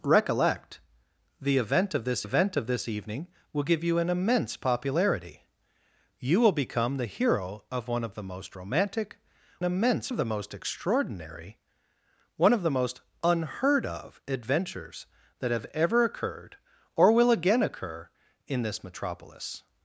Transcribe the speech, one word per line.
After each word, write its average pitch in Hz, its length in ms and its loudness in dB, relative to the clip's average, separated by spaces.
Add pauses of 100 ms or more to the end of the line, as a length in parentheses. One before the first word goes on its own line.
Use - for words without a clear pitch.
Recollect, 143 760 2 (600)
the 135 200 2
event 139 340 2
of 117 120 -2
this 123 200 -2
event 151 340 0
of 117 120 0
this 123 200 -2
evening 107 400 -4 (260)
will 143 120 0
give 156 180 2
you 170 160 2
an 170 100 0
immense 180 460 0
popularity: 131 880 -2 (800)
you 139 180 2
will 226 140 6
become 131 460 0
the 117 140 -2
hero 107 560 -2
of 120 200 -4
one 120 160 0
of 101 100 -8
the 107 80 -8
most 92 320 -10
romantic, 160 640 -4 (480)
immense 185 460 0
of 254 80 -6
the 147 100 0
most 107 280 -4
extraordinary, 101 1040 -4 (800)
one 190 180 6
of 208 80 0
the 170 80 2
most 127 320 0 (220)
unheard 175 600 0
of - 440 -10
adventures 127 800 -4 (320)
that 123 100 -2
have 117 240 -2
ever 180 300 2
occurred, 90 520 -6 (400)
or 190 160 8
will 240 200 6
again 202 320 4
occur 85 480 -6 (340)
in 127 160 -2
this 107 220 -4
metropolis. - 800 -8 (220)